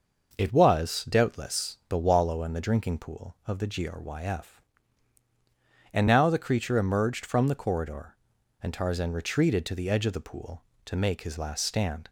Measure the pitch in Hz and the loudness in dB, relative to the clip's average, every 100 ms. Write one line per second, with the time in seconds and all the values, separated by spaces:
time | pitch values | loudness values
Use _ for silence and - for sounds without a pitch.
0 | _ _ _ - 95 127 170 80 82 - | _ _ _ -4 2 6 6 6 0 -6
1 | - 110 117 - - - - - _ 90 | 2 2 2 -2 -8 -6 -8 -12 _ 0
2 | 87 90 85 82 82 82 85 113 92 80 | 4 4 4 -2 -4 -4 0 0 0 -6
3 | - - 92 - - 95 104 95 80 82 | -8 -14 -16 -14 -8 -6 -4 -4 -6 -8
4 | 82 76 90 87 - _ _ _ _ _ | -10 -8 -6 -6 -10 _ _ _ _ _
5 | _ _ _ _ _ _ _ _ _ 107 | _ _ _ _ _ _ _ _ _ 2
6 | 104 120 165 165 - 123 - 123 95 98 | 6 6 6 2 0 0 2 0 2 2
7 | 113 123 - 123 135 135 - 85 76 71 | 2 -2 -2 2 2 0 -2 -2 -4 -10
8 | - _ _ _ _ _ 90 - 90 87 | -14 _ _ _ _ _ -8 -2 -2 0
9 | 85 82 - - 160 98 - 90 90 107 | -2 -2 -2 2 2 2 -2 -6 -2 0
10 | 110 82 - - - 85 _ _ - 90 | 0 -4 -10 -14 -12 -14 _ _ -6 -2
11 | 101 87 87 78 76 76 - 107 95 78 | 0 -2 -8 -6 -6 -6 -4 -2 -2 -4
12 | - | -10